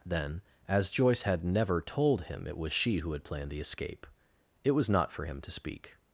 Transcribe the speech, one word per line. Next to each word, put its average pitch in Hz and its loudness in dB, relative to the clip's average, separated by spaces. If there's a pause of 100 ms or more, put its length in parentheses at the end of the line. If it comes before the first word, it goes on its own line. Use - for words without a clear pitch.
Then, 82 -2 (260)
as 98 2
Joyce 123 4
had 90 2
never 92 2
told 139 2
him - -8
it 76 -6
was 78 -2
she 107 2
who 78 -2
had 71 -6
planned 73 -6
the 73 -6
escape, - -8 (560)
it 143 4
was 135 2
not 95 4
for - -6
him 69 -8
to - -12
speak. - -10 (180)